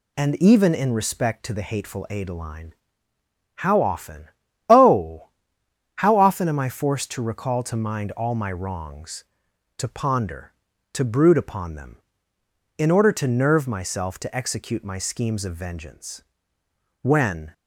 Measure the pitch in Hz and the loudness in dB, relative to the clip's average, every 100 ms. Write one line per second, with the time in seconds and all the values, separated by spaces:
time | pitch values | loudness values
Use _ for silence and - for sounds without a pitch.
0 | _ - 143 147 190 233 190 160 131 113 | _ -4 -2 4 6 8 6 2 0 -2
1 | - - 120 - - 107 95 107 - 101 | -4 -2 -4 -4 -8 -8 -6 -6 -6 -12
2 | 92 104 95 87 80 78 82 _ _ _ | -8 -8 -8 -8 -10 -12 -16 _ _ _
3 | _ _ _ _ _ - 175 208 110 87 | _ _ _ _ _ -8 0 2 0 -4
4 | - 76 78 _ _ _ - 247 254 120 | -10 -18 -20 _ _ _ 6 10 10 6
5 | 80 80 - _ _ _ _ _ _ - | 0 -12 -20 _ _ _ _ _ _ -2
6 | 196 214 190 - 175 147 131 - 147 139 | 2 6 4 4 -2 0 -4 -2 -2 -2
7 | - - 113 110 135 123 123 117 110 107 | -4 -6 -6 -4 -4 -4 -2 -4 -4 -4
8 | 104 - 117 117 101 90 95 90 76 73 | -6 -6 -4 -4 -4 -6 -6 -6 -10 -14
9 | 80 - _ _ _ _ _ - 123 - | -16 -16 _ _ _ _ _ -10 -10 -6
10 | 143 131 98 67 - _ _ _ _ - | -2 -2 -4 -8 -16 _ _ _ _ -6
11 | 127 120 165 151 - 104 87 76 64 58 | -2 4 4 4 -4 -10 -10 -12 -16 -20
12 | _ _ _ _ _ _ _ - 156 185 | _ _ _ _ _ _ _ -2 2 4
13 | 214 202 131 120 135 160 131 101 92 101 | 4 2 0 2 2 2 0 -6 -6 -6
14 | 92 - - 127 - 107 - 113 101 95 | -6 -6 -8 -8 -6 -8 -6 -8 -6 -8
15 | - - 113 110 98 85 90 85 76 57 | -8 -4 -4 -2 -6 -8 -10 -10 -14 -18
16 | - - _ _ _ _ _ _ _ _ | -18 -18 _ _ _ _ _ _ _ _
17 | 123 151 117 85 78 _ | 2 2 2 -2 -10 _